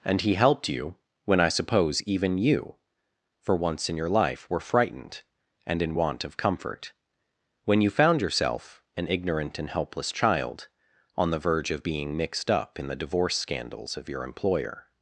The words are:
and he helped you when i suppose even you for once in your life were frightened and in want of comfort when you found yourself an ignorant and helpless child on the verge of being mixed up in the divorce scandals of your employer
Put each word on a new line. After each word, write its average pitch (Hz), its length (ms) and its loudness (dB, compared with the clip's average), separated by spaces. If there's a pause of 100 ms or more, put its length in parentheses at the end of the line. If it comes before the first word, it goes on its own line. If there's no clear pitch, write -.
and 95 180 0
he 101 120 2
helped 123 360 4
you 71 260 -6 (300)
when 95 140 6
i 85 100 6
suppose 87 540 2
even 95 340 0
you 110 380 0 (640)
for 98 160 2
once 82 320 0
in 85 80 -4
your 80 140 -2
life 90 400 0
were 87 100 -2
frightened - 640 -2 (440)
and 85 160 0
in 80 140 0
want 80 300 -2
of 76 140 -10
comfort - 560 -4 (720)
when 107 160 4
you 104 80 4
found 156 320 4
yourself 69 600 -4 (140)
an 87 120 -2
ignorant 82 520 -2
and 76 100 -6
helpless - 420 -4
child 71 560 0 (480)
on 87 140 2
the 82 100 2
verge 80 300 0
of 76 160 -4
being 73 320 -4
mixed 80 340 -4
up - 300 0
in 69 80 -6
the 69 80 -4
divorce 82 400 -2
scandals 58 640 -8
of 69 100 -12
your 67 160 -6
employer 69 640 -2 (140)